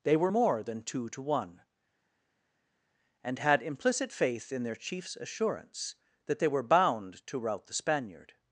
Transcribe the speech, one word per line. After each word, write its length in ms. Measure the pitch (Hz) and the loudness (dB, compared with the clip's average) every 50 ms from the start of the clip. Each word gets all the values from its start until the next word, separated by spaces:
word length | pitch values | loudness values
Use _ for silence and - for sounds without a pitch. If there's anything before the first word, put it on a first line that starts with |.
| _ | _
They 140 | 143 156 | 4 4
were 140 | 156 170 | 6 6
more 340 | 190 196 233 247 202 131 110 | 4 4 4 4 4 2 0
than 220 | 104 113 110 110 110 | -2 -6 -8 -8 -8
two 260 | - - 135 117 110 | -6 -4 -4 -4 -4
to 120 | - - | -8 -8
one, 400 | 135 143 151 131 95 90 85 87 _ _ _ _ _ _ _ _ _ _ _ _ _ _ _ _ _ _ _ _ _ _ _ _ _ _ _ _ _ _ _ _ - | -2 0 0 0 0 -4 -12 -20 _ _ _ _ _ _ _ _ _ _ _ _ _ _ _ _ _ _ _ _ _ _ _ _ _ _ _ _ _ _ _ _ -6
and 160 | 120 131 127 | -6 -4 0
had 220 | 131 151 147 139 | 4 4 4 4
implicit 500 | - 160 143 - - 254 247 - - - | 4 -4 -8 0 0 0 0 0 -4 -6
faith 420 | - - 160 127 120 113 - - 135 | 0 0 0 0 0 -2 -6 -6 -4
in 100 | 127 120 | -4 -2
their 120 | 117 110 | -4 -4
chief's 420 | - - - 185 185 180 - - | -6 -8 -8 -8 -8 -8 -10 -12
assurance 800 | - - - - - 220 214 139 82 - _ - - - - - _ _ _ _ _ _ | -12 -12 -12 -4 -2 -2 -2 -2 -4 -10 _ -12 -10 -10 -10 -12 _ _ _ _ _ _
that 140 | - 147 - | -6 -2 0
they 80 | 170 | 2
were 160 | 151 135 139 120 | 2 2 0 2
bound 640 | 117 156 180 190 165 123 110 101 92 87 - _ | 4 6 6 6 4 2 0 -6 -12 -14 -16 _
to 120 | - - 131 | -8 -6 -4
rout 280 | 113 110 104 95 _ | -2 -2 -4 -4 _
the 60 | - - | -8 -8
Spaniard. 600 | - - 160 156 143 127 101 85 71 - - _ _ _ _ | -4 0 0 0 0 -2 -6 -12 -16 -20 -20 _ _ _ _